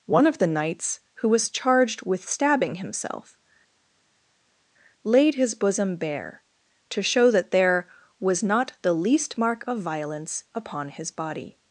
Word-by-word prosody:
One 270 - +5
of 320 -2 +2
the 185 - +4
knights 160 +1 -2 0.2
who 230 - -1
was 225 -1 +3
charged 255 -2 +2
with 185 0 -3
stabbing 285 -1 +2
himself, - - -8 1.7
laid 270 +7 +5
his 255 -2 +1
bosom 200 -3 0
bare, 155 -3 -7 0.5
to 205 - -3
show 245 +4 +5
that 185 -4 +1
there 180 -1 +3 0.3
was 190 0 0
not 225 +5 +1
the 175 -1 +2
least 240 - +1
mark 230 0 0
of 245 -2 -3
violence 155 -3 -6
upon 145 -11 -7
his 160 +3 -8
body. 160 -2 -9
200 Hz, 145 wpm, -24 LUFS, 170-245 Hz, 1.7 s, One